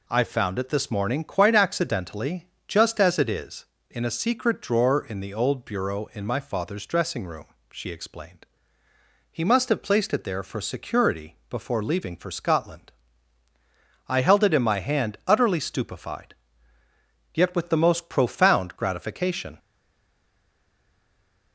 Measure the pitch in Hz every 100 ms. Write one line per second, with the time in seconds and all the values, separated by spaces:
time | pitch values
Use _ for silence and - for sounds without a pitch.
0 | _ 120 120 - 95 95 131 143 - 104
1 | 98 139 160 - 208 226 196 - 165 101
2 | 90 104 123 175 _ _ - 202 220 -
3 | 185 165 117 90 67 - - _ _ 120
4 | 120 - 233 233 240 208 - 117 127 139
5 | - 101 98 104 127 139 - 101 98 101
6 | 107 107 104 131 - 95 82 104 - 170
7 | 165 - 92 78 - _ _ - 98 82
8 | - 85 78 87 - _ _ _ _ _
9 | _ _ _ - 170 247 - 196 - 208
10 | - 131 - 95 - 110 - 127 - 240
11 | 196 82 78 _ _ 120 - 117 107 180
12 | 95 87 98 - - 151 107 80 - _
13 | _ _ _ _ _ _ _ _ _ _
14 | - 131 139 202 202 151 117 101 92 147
15 | 110 - - 214 233 170 - - 120 -
16 | 87 76 - - _ _ _ _ _ _
17 | _ _ _ - 175 180 - 160 170 170
18 | _ - 123 - 190 139 90 - 101 90
19 | - - 185 175 80 78 _ _ _ _
20 | _ _ _ _ _ _ _ _ _ _
21 | _ _ _ _ _